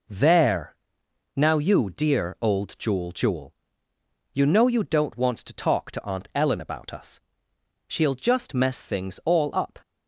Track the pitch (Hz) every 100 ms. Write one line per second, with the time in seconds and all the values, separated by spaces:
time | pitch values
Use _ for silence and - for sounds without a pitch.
0 | _ 98 143 175 131 92 73 _ _ _
1 | _ _ _ - 151 156 151 190 101 -
2 | 151 127 87 - 113 98 101 - - 95
3 | 87 - 117 82 67 _ _ _ _ _
4 | _ _ _ 139 139 196 247 233 160 156
5 | 151 - 123 113 - - 170 120 - -
6 | 104 95 - 139 151 98 80 65 - -
7 | - - _ _ _ _ _ _ _ -
8 | 151 131 - 254 - 131 131 127 - 98
9 | 95 - - 170 147 190 160 - _ _